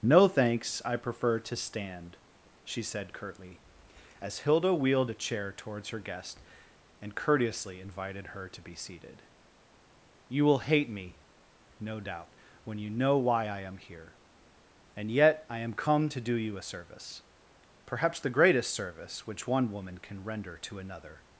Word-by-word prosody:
No, 170 - +10
thanks; 120 -9 +2
I 120 - -1
prefer 120 -1 0
to 115 +1 -6
stand," 90 -7 -7 0.5
she - - -5
said - - -6
curtly, 90 -2 -12 0.6
as 100 +1 -6
Hilda 165 +6 +4
wheeled 135 -6 +3
a 115 - -5
chair 100 -4 -4
towards 105 -1 -9
her 110 - -6
guest, 100 - -9 0.6
and 105 0 -11
courteously 115 -10 +1
invited 95 0 -9
her 95 -1 -10
to - - -15
be - - -16
seated. - - -12 1.1
"You 145 +4 +2
will 145 -2 +7
hate 145 0 +3
me, 95 -4 -10 0.6
no 110 0 -7
doubt, 95 -4 -10 0.3
when 110 -1 -8
you 105 0 -7
know 135 +5 +4
why 120 -4 +3
I 100 -1 -6
am 95 0 -10
here; 80 -2 -18 0.8
and 105 +2 -5
yet 155 +3 +6
I 115 -1 -6
am 115 -1 -5
come 150 +3 +3
to 145 -4 -5
do 120 +1 -1
you 110 -3 -3
a 95 - -10
service - - -11 0.6
perhaps - - 0
the - - -2
greatest - - +6
service - - -7
which - - -8
one 130 -3 +2
woman 95 -3 -10
can 95 +1 -13
render 105 -6 -7
to 100 +3 -10
another." 95 0 -13
110 Hz, 165 wpm, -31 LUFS, 100-130 Hz, 1.1 s, No